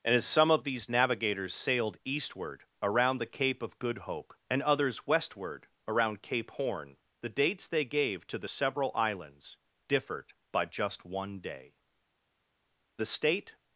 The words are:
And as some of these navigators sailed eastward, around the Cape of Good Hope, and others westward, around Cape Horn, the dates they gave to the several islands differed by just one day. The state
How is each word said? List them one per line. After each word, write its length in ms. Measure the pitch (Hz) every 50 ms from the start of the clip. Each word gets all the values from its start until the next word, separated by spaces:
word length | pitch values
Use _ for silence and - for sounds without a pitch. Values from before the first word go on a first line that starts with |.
| _
And 120 | 113 120
as 100 | 120 -
some 240 | - - 156 156 160
of 140 | 160 151 127
these 260 | 143 131 123 - -
navigators 640 | 120 123 127 127 123 101 113 107 101 95 95 90 -
sailed 440 | - - 135 127 123 113 110 - - _
eastward, 600 | 131 139 139 - - - 95 90 78 69 67 - _ _ _
around 380 | 107 101 104 120 123 127 131 123
the 80 | 117
Cape 340 | - - - 135 135 123 -
of 180 | 120 104 - _
Good 200 | - 120 117 101
Hope, 340 | 87 95 87 78 - _ - _ _ _
and 140 | 127 139 135
others 420 | 147 147 143 143 131 113 - -
westward, 640 | - 151 165 - - - 101 95 85 73 67 - _ _ _ _
around 360 | - 107 117 113 110 107 - -
Cape 280 | - 131 120 113 -
Horn, 440 | - - 139 127 101 80 73 69 69 _ _ _ _ _
the 80 | - 117
dates 380 | 104 139 139 165 208 180 -
they 180 | - 170 156 147
gave 400 | 117 143 147 143 120 98 87 -
to 120 | - - 120
the 100 | -
several 460 | 98 - - 143 135 131 147 139 127 -
islands 640 | 110 113 110 104 90 85 71 69 - - - - _ _ _ _ _ _ -
differed 380 | 139 135 - - 90 69 - _ - _ _ _ -
by 120 | 90 87
just 400 | 82 - - 107 101 - - -
one 360 | 90 90 95 95 101 101 92
day. 340 | 87 87 73 65 65 69 _ _ _ _ _ _ _ _ _ _ _ _ _ _ _ _ _ _ _ _ _ _ _ _ _
The 80 | - 110
state 520 | - - - - 151 175 202 196 - - _ _ _ _